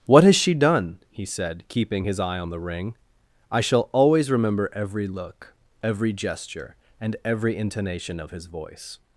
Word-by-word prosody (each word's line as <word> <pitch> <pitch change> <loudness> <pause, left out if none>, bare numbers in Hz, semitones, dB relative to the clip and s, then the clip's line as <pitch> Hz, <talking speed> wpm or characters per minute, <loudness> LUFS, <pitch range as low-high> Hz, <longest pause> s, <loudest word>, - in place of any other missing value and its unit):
"'What 145 +6 +10
has 195 0 +10
she 185 -1 +4
done?' 145 - +2
he 100 - -10
said, 90 -3 -6
keeping 105 -5 -3
his 100 0 -3
eye 90 -1 -2
on 85 -1 -7
the 85 -1 -8
ring 90 +6 -8 0.6
I 115 - +2
shall 120 +2 +2
always 145 +2 +5
remember 105 -5 +1
every 105 0 -5
look, 95 -2 -12 0.3
every 110 0 -1
gesture, 100 - -8 0.2
and 110 0 -4
every 115 0 -1
intonation 95 -5 -6
of 75 -2 -12
his 90 -1 -13
voice. 85 -3 -13
105 Hz, 170 wpm, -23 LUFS, 90-115 Hz, 0.6 s, What